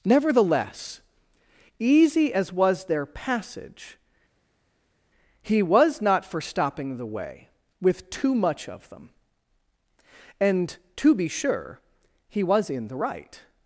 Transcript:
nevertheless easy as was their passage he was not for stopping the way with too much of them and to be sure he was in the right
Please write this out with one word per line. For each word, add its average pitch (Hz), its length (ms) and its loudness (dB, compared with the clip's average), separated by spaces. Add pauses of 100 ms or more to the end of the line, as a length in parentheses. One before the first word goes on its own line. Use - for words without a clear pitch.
nevertheless 214 960 2 (760)
easy 302 540 4
as 185 180 -2
was 185 340 2
their 151 200 -2
passage - 920 -10 (1500)
he 214 200 2
was 247 380 4
not 202 240 2
for 165 160 -8
stopping 139 560 -4
the 120 100 -10
way 92 420 -10 (320)
with 180 300 0
too 269 240 -2
much 185 340 -2
of - 200 -16
them - 220 -20 (1300)
and 185 360 0 (200)
to 302 180 4
be 185 140 -2
sure 104 520 -6 (480)
he 208 140 -4
was 196 280 0
in 117 180 -6
the 127 80 -12
right 156 440 -10 (240)